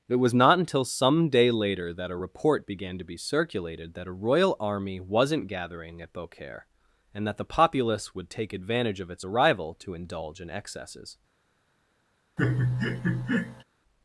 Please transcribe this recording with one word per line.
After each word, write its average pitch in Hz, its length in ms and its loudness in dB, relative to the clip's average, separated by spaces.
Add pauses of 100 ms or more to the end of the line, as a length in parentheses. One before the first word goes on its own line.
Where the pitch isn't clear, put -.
It 120 60 2
was 123 180 4
not 139 260 8
until 147 240 0
some 151 460 4
day 123 220 6
later 98 420 0
that 90 180 -6
a 90 60 -6
report 101 500 0
began 95 320 -8
to 90 60 -10
be 85 140 -12
circulated 85 760 -4
that 90 140 -10
a 92 40 -10
royal 127 480 2
army 98 400 -2
wasn't 117 480 0
gathering 85 540 -10
at 80 120 -16
Beaucaire, 71 520 -12 (480)
and 104 140 -4
that 104 100 -4
the 104 80 -6
populace 123 720 2
would 90 140 -8
take - 240 -6
advantage 104 460 -2
of 87 120 -8
its 87 140 -12
arrival 98 560 2
to 95 140 -10
indulge 82 460 -10
in 87 100 -12
excesses. - 680 -12 (2750)